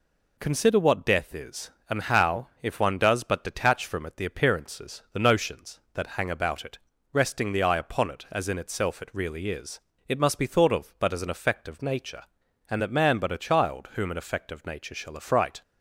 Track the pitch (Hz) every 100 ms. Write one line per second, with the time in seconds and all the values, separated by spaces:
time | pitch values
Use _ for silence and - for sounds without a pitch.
0 | _ _ _ _ 151 147 226 214 160 104
1 | 101 92 - 80 69 - - _ _ 107
2 | - 117 85 92 127 _ 113 - 101 95
3 | 107 120 - 101 - - 123 123 - 85
4 | 78 - 92 - 139 90 73 - - -
5 | _ 101 117 110 - - - - _ -
6 | 85 - 92 80 87 76 - - _ _
7 | _ 139 131 - 104 98 90 85 - -
8 | 101 67 - 101 95 90 82 - 95 -
9 | - 98 87 78 101 78 65 - _ _
10 | - 135 147 - 135 - 165 92 - _
11 | 98 90 87 90 - - - 76 135 131
12 | - - - _ _ _ _ 107 104 135
13 | 156 113 92 87 - 160 95 67 - -
14 | 92 82 - 87 - 78 - 76 - -
15 | - 78 - 123 73 - _ _